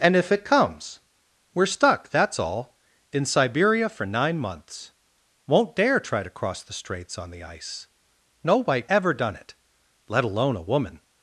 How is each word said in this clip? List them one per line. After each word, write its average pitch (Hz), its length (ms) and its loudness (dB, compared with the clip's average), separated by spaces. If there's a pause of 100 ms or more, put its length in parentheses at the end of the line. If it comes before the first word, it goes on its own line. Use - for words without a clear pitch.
"And 180 160 4
if 180 140 2
it 202 120 0
comes?" 143 560 0 (540)
"We're 180 120 2
stuck, - 440 2
that's 175 300 0
all, 110 360 -6 (380)
in 143 120 0
Siberia 175 640 2
for 214 180 -8
nine 131 320 -2
months. 95 540 -10 (560)
Won't 175 300 2
dare 220 240 2
try 107 220 -2
to 92 60 -10
cross - 340 -6
the - 100 -16
Straits - 440 -10
on 87 140 -12
the 87 120 -14
ice. - 440 -16 (560)
No 208 200 2
white 131 280 -2
ever 185 260 2
done 113 220 -2
it, - 180 -20 (540)
let 120 160 2
alone 117 320 0
a 85 60 -8
woman. 107 400 -2 (220)